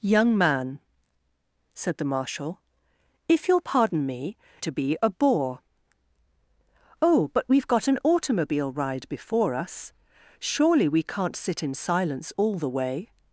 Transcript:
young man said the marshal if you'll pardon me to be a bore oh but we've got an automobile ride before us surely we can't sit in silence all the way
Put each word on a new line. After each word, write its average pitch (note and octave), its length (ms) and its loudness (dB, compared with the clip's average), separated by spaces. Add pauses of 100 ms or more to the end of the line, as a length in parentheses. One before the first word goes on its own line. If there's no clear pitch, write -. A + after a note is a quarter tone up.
young G#3+ 320 4
man C#3 440 0 (960)
said - 240 -6
the D#3 60 -2
marshal C#3 540 -4 (720)
if D#4+ 180 2
you'll F4+ 140 4
pardon F3 460 0
me C3+ 280 -6 (240)
to D#3 120 -4
be C#3 300 0
a A3 80 2
bore D3+ 520 0 (1400)
oh D4+ 320 4
but - 140 0
we've C4 180 4
got A#3+ 220 2
an C4+ 160 2
automobile D#3 680 0
ride C3+ 360 -4
before E3+ 480 -2
us - 360 -8 (460)
surely D4 500 2
we D#3+ 140 2
can't F3+ 340 -4
sit - 280 -4
in C3+ 100 -4
silence E3+ 640 -4
all G3+ 220 0
the D3 100 -2
way C3 400 -4 (220)